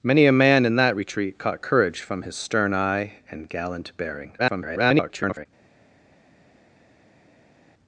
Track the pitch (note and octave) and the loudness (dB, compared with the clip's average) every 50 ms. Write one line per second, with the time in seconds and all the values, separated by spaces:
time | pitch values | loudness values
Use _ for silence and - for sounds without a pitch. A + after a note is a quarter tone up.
0 | - A#2+ C3+ D#3 D3 C#3 C3+ C3 C3+ C3+ C#3 C3+ B2 A2+ A2+ B2 C3 B2+ G#2 G2+ | 2 4 6 6 6 6 6 6 6 6 6 6 4 2 2 2 2 2 2 -2
1 | G2 - - G#2+ G2+ F#2+ - _ - A2 F#2 - - - C#3+ B2+ G2+ F2+ E2 - | -6 -6 -4 -4 -4 -6 -6 _ -4 -4 -4 -4 -4 0 2 2 2 0 -2 -8
2 | - - G2+ F#2 F2+ F#2 F2 - - - - A2 G#2 G2 G2 F#2+ F#2+ F#2+ G2 G2+ | -10 -8 -8 -8 -8 -10 -12 -12 -8 -2 -2 0 0 0 0 -2 -2 -2 -2 -2
3 | G#2 G#2 - - _ - - D#2 D#2+ D#2 - E2+ E2+ F2+ F2+ F2 E2+ - _ - | -4 -6 -12 -20 _ -16 -14 -14 -14 -10 -8 -8 -6 -6 -8 -8 -12 -14 _ -8
4 | E2+ D#2+ D2+ C#2+ C#2+ - - - A#2+ B2+ G#2 F#2 - D#2 E2+ F#2+ A#2 B2 C3 D3+ | -8 -8 -8 -10 -14 -16 -6 -4 -2 -2 -2 -4 -6 -8 -4 0 2 4 4 2
5 | - - - - F#2 G2 F2+ D#2 D2+ _ _ _ _ _ _ _ _ _ _ _ | 0 -2 -6 -4 -4 -4 -4 -6 -10 _ _ _ _ _ _ _ _ _ _ _
6 | _ _ _ _ _ _ _ _ _ _ _ _ _ _ _ _ _ _ _ _ | _ _ _ _ _ _ _ _ _ _ _ _ _ _ _ _ _ _ _ _
7 | _ _ _ _ _ _ _ _ _ _ _ _ _ _ _ _ _ | _ _ _ _ _ _ _ _ _ _ _ _ _ _ _ _ _